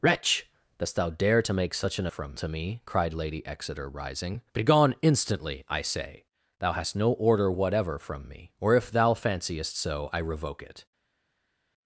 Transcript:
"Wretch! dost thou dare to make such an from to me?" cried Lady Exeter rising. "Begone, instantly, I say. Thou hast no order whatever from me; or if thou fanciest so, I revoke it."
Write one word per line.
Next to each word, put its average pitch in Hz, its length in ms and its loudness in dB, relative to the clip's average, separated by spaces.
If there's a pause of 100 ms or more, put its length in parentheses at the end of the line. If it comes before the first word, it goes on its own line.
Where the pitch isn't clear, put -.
"Wretch! - 460 2 (320)
dost - 160 -4
thou 85 160 2
dare 107 320 4
to 104 100 -2
make 92 220 0
such - 240 -2
an 92 80 -2
from 78 300 -6
to 82 140 -6
me?" 82 380 -6
cried 82 280 0
Lady 80 320 -4
Exeter 73 420 -8
rising. 69 540 -8 (100)
"Begone, 147 480 6
instantly, 78 680 2
I 76 140 -2
say. - 420 -8 (340)
Thou 87 140 0
hast 87 240 -4
no 107 160 4
order 104 400 4
whatever 92 440 0
from 73 300 -10
me; - 320 -18
or 107 160 4
if 123 160 2
thou 113 240 4
fanciest 87 600 -4
so, 73 360 -4
I 85 60 -2
revoke 78 420 -4
it." - 260 -18 (1000)